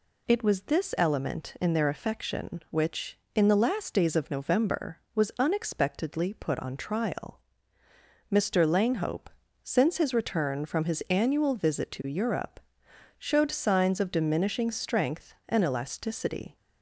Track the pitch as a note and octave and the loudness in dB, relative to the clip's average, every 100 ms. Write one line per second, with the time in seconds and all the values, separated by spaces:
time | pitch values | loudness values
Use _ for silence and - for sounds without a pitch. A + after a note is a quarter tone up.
0 | _ _ - A#3 G#3+ G3 - D#4 - - | _ _ 0 2 4 0 0 0 0 0
1 | E3 C#3+ C3+ - - - F3 E3 D3 C#3 | 2 2 -2 -6 -10 -2 0 2 0 0
2 | A3 A3 - - - E3+ _ D#3 D#3 - | -4 -4 -6 -6 -6 -10 _ -2 -2 -4
3 | - - _ - G#3 G3+ A#3+ G#4+ - - | -12 -14 _ 2 4 4 2 0 -2 0
4 | E3+ D#3 D3 C#3 - F#3+ G#3+ - - - | 2 0 -2 -6 0 0 0 -2 -6 -12
5 | _ - G#3+ - C#4 G4+ - - C#3+ - | _ -2 0 0 0 0 -4 -2 -2 0
6 | D3+ D#3+ F3+ - - B2 B2+ C3+ - A3 | -6 -4 -4 -4 -4 -4 -4 -8 -6 -4
7 | A3+ - - - _ _ _ _ _ _ | -2 -6 -10 -16 _ _ _ _ _ _
8 | _ _ _ G3+ G3 F#3 D#3 F3 A#3 A#3+ | _ _ _ 0 2 2 4 4 2 0
9 | D#3+ E2+ - - _ _ - - D4 - | -4 -6 -12 -20 _ _ 0 4 4 2
10 | C#4+ A#3 A3 E3+ D3 C#3 D3+ E3 D#3 D#3+ | 0 0 -2 -2 -2 -2 -2 -2 0 -4
11 | - F#3 A#3+ D4 D4 B3 D#3+ D3+ - - | -2 0 2 2 0 2 0 0 -6 -6
12 | C#3 D3+ A#3 E3 - - _ _ _ - | -6 -4 -2 -2 -4 -12 _ _ _ -20
13 | - _ - D4 D4 - - F#3+ F#3 F#3 | -20 _ 2 2 2 0 2 4 4 2
14 | F#3+ E3 D#3 D#3 G3+ - A#3 A3 - A3 | 0 2 2 2 0 0 -2 -4 -2 0
15 | C3+ D#3+ - - - A3+ E3 B2+ B2+ - | 0 -4 -12 -20 -2 2 2 0 -4 -8
16 | - - - - - _ _ _ | -8 -4 -4 -4 -10 _ _ _